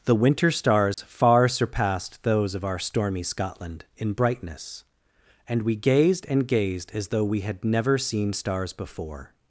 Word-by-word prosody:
The 120 - +5
winter 140 +9 +4
stars 105 -9 +2
far 120 0 +5
surpassed 100 -6 -2
those 105 -4 +1
of 100 - -7
our 95 -2 -4
stormy 100 -4 -2
Scotland 90 -2 -7
in 110 -2 -3
brightness, 120 - -3 0.6
and 120 -1 -1
we 115 +1 0
gazed 145 - +3
and 135 -2 +1
gazed 95 -7 -1
as 105 -2 -5
though 110 -2 0
we 105 0 -1
had 100 -1 -7
never 115 +5 +2
seen 110 -6 -2
stars 95 -2 -4
before. 75 -7 -12
105 Hz, 160 wpm, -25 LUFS, 95-120 Hz, 0.6 s, The